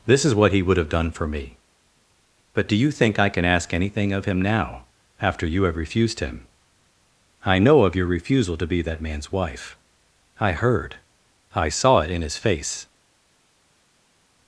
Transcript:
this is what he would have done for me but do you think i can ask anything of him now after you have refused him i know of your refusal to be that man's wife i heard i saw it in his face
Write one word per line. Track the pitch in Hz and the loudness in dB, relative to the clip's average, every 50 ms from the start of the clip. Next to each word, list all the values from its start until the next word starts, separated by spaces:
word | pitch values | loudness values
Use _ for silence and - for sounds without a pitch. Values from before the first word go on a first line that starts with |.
| _ | _
this | - 127 139 - | 4 2 4 4
is | 156 113 | 2 4
what | 104 104 98 98 | 4 4 4 4
he | 98 90 | 2 2
would | 92 92 | 2 2
have | 87 80 76 | 2 0 0
done | - 82 82 82 | -2 -2 -2 -2
for | - - 85 | -4 -6 -8
me | 78 76 73 67 65 - _ _ _ _ _ _ _ _ _ _ _ _ _ _ _ _ _ _ _ _ | -6 -6 -8 -10 -12 -20 _ _ _ _ _ _ _ _ _ _ _ _ _ _ _ _ _ _ _ _
but | 110 101 | -4 -2
do | - 107 | 0 0
you | 104 131 151 | 0 0 0
think | 143 - 123 113 104 - | 2 2 0 2 4 2
i | 101 101 | 0 2
can | - 92 87 | 2 0 2
ask | 87 90 85 - - - | 2 2 2 0 -2 -4
anything | 85 92 101 - 110 101 101 | -2 -2 -2 -2 -4 -2 -2
of | 98 98 98 | -2 -4 -2
him | 101 95 92 | -2 -2 0
now | 95 101 110 110 85 - - - - _ _ _ _ _ _ _ | 0 0 0 -2 -2 -4 -8 -16 -20 _ _ _ _ _ _ _
after | 107 95 82 - 90 | -2 -2 -2 -2 -4
you | 80 80 95 98 | -2 0 0 0
have | 87 80 | 0 0
refused | 82 82 - - 113 117 110 - - | -4 -8 -4 0 0 0 0 -2 -6
him | 87 67 60 58 - _ _ _ _ _ _ _ _ _ _ _ _ _ _ _ _ _ _ _ - | -8 -8 -8 -14 -18 _ _ _ _ _ _ _ _ _ _ _ _ _ _ _ _ _ _ _ -2
i | 101 95 92 | 0 2 4
know | 101 135 156 117 104 | 6 6 6 6 6
of | 92 85 | 4 2
your | 95 90 | 0 -2
refusal | 87 90 82 - - 135 135 113 87 85 | 0 -2 -4 -2 -2 0 0 0 -2 -4
to | 80 92 | -4 -4
be | 80 90 87 | -2 -2 -2
that | 80 82 82 78 | -2 -4 -6 -6
man's | 80 80 76 76 73 - | -8 -8 -8 -8 -8 -6
wife | - 95 90 76 - - - - - _ _ _ _ _ _ _ _ _ _ _ _ - | -4 -4 -4 -4 -6 -12 -16 -18 -20 _ _ _ _ _ _ _ _ _ _ _ _ -2
i | 113 101 | -2 -2
heard | 85 - 113 123 120 82 71 - - - _ _ _ _ _ _ _ _ _ _ - | 0 0 0 0 0 0 -4 -8 -16 -20 _ _ _ _ _ _ _ _ _ _ -4
i | 101 82 78 | -2 -2 -2
saw | - - - 131 131 98 | -2 2 4 4 4 4
it | 76 85 | 2 0
in | 90 85 | -4 -4
his | 80 76 - | -4 -6 -8
face | - - 113 90 67 - - - - - _ _ _ _ _ _ _ _ _ _ _ _ _ _ _ _ _ _ _ _ _ _ _ _ _ _ _ _ _ _ _ _ | -4 -2 -2 -2 -2 -4 -10 -10 -12 -14 _ _ _ _ _ _ _ _ _ _ _ _ _ _ _ _ _ _ _ _ _ _ _ _ _ _ _ _ _ _ _ _